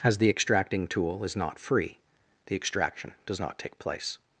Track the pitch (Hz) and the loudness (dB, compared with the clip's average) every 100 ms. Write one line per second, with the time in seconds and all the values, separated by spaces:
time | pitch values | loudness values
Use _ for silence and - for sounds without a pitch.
0 | 123 101 110 - - 104 92 98 87 104 | 4 6 4 4 4 2 4 -2 0 0
1 | 85 95 95 101 80 - - 123 82 - | 0 -2 -4 -2 -4 -6 0 0 0 -8
2 | _ _ _ _ - 95 - 101 82 - | _ _ _ _ -6 -4 -2 -2 -2 -4
3 | - - - 95 82 - - - - 73 | -16 -14 -8 -4 -6 -6 -14 -8 -8 -6
4 | - - _ _ | -8 -12 _ _